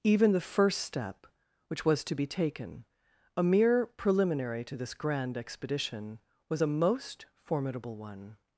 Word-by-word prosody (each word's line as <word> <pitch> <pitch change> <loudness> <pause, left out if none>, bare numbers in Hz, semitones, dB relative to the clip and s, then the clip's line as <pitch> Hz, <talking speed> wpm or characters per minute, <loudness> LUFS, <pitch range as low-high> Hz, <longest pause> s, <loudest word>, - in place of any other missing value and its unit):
Even 215 0 +6
the 185 -2 +3
first 200 +2 +3
step - - -6 0.4
which - - -6
was 155 -2 +4
to 165 - -4
be 140 -1 -1
taken, 155 +1 -4 0.5
a 175 - +3
mere 225 +7 +5
preliminary 180 - 0
to 135 - -9
this 125 -2 -7
grand 135 -5 -3
expedition, 120 -3 -6 0.3
was 160 0 0
a 160 - +4
most 170 - 0
formidable 130 - -5
one. 105 0 -14
150 Hz, 145 wpm, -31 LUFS, 125-190 Hz, 0.5 s, Even